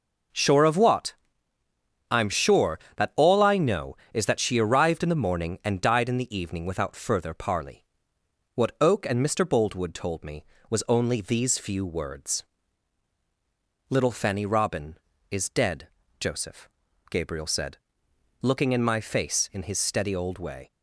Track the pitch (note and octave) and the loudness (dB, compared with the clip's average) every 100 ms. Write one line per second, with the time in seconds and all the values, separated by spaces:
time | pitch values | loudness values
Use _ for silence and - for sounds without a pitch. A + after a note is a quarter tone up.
0 | _ _ _ - - C#3+ D#3 D#3+ A3 G#2 | _ _ _ -2 4 6 6 6 4 4
1 | - - _ _ _ _ _ _ _ _ | -4 -14 _ _ _ _ _ _ _ _
2 | _ A#2 G#2 - - G3 F#2+ D#2+ - - | _ 0 0 0 4 4 4 -4 -14 -6
3 | G#2+ - D#3+ G3+ G3+ G3+ C#3 F2 C#2 - | -4 4 6 6 4 4 2 0 -4 -14
4 | _ - G#2 - - A#2+ G#2+ C3 E3 E3 | _ -4 -2 -2 0 0 2 4 4 2
5 | E3+ E3 F#2+ F2 E2+ F#2+ G#2+ F#2+ B2 A#2+ | 0 0 0 0 -2 -4 -4 0 2 2
6 | A#2+ B2 B2 G2+ E2+ F2 E2+ F#2 G2 - | 2 -2 -4 -6 -6 -6 -6 -2 -4 -4
7 | - G2+ D#2+ E2+ - F2 C#2 A#1+ _ _ | -2 -2 -2 -8 -4 -4 -4 -18 _ _
8 | _ _ _ _ _ - A2+ _ D#3 G3 | _ _ _ _ _ -2 -2 _ 2 2
9 | - B2 C#3+ - F3+ B2 G#2+ F#2 F2 - | 0 0 0 0 2 2 0 -2 -6 -6
10 | F2+ E2 D2+ D2+ _ _ _ A2 - A#2+ | -6 -6 -10 -14 _ _ _ -4 2 2
11 | A#2+ A#2+ G2 A#2 B2+ - - F#2+ F#2+ D#2+ | 2 -2 -2 -2 0 -4 -2 -4 -2 -4
12 | C#2+ C#2 - - - _ _ _ _ _ | -6 -10 -6 -6 -8 _ _ _ _ _
13 | _ _ _ _ _ _ _ _ _ C3 | _ _ _ _ _ _ _ _ _ 0
14 | B2 A2+ A2 G2+ G2+ G#2+ G#2+ E2+ D2 E2 | 0 0 -2 -2 0 0 0 -4 -10 -16
15 | _ _ _ G2 - - G#2+ D2 - _ | _ _ _ -6 -2 0 0 -2 -12 _
16 | _ _ F#2 C#2+ - - - _ _ _ | _ _ -6 -6 -10 -12 -20 _ _ _
17 | _ F#2 D#2+ D#2+ D#2 - C#2 - _ _ | _ -4 -2 -6 -4 -4 -6 -10 _ _
18 | _ _ _ _ B2 C3 C3+ B2 A#2+ A2 | _ _ _ _ -2 2 2 2 2 0
19 | - A#2 D2+ - - G2 F#2 G2 - A2+ | -2 -4 -2 -4 -4 -6 -6 -4 -2 -2
20 | G2+ F#2 F2+ F#2 E2 C2 C2 _ | -2 -2 -4 -6 -8 -10 -16 _